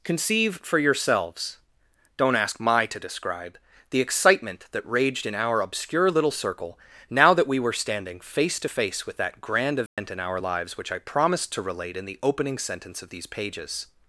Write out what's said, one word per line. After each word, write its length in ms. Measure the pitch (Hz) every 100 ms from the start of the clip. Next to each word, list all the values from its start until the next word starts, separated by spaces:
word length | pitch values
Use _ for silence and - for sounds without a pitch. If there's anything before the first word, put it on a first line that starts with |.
Conceive 560 | - 165 - 220 220 180
for 160 | - 160
yourselves 800 | 147 131 - 113 85 - - - _ _ _ _ _ -
(don't 180 | 131
ask 240 | 120 104 -
my 280 | 113 117 110
to 120 | 104
describe) 600 | 90 - 98 87 87 - _ _ _
the 100 | 131
excitement 640 | 127 - 190 196 110 92 -
that 120 | 110
raged 440 | - 120 135 127 113
in 80 |
our 260 | 104 117 113
obscure 480 | 95 - - 156 185
little 220 | 156 151
circle, 480 | - 101 87 87 - - - -
now 240 | 123 156
that 120 | 180 139
we 120 | 131
were 140 | 120
standing 460 | - - 104 92 90
face 400 | - - 170 -
to 80 | 147
face 380 | - 104 -
with 140 | - -
that 240 | 92 -
grand 380 | - 110 135 139
Event 320 | 113 - 98
in 80 | 95
our 200 | 90 92
lives 400 | 92 87 87 -
which 140 | 92
I 80 | 92
promised 540 | - 143 165 175 -
to 80 | -
relate 340 | 95 87 87
in 80 | 90
the 160 | 98 95
opening 360 | 135 139 139 131
sentence 440 | - 90 92 87
of 80 | 92
these 160 | 90
pages. 600 | - - 101 90 78 - - _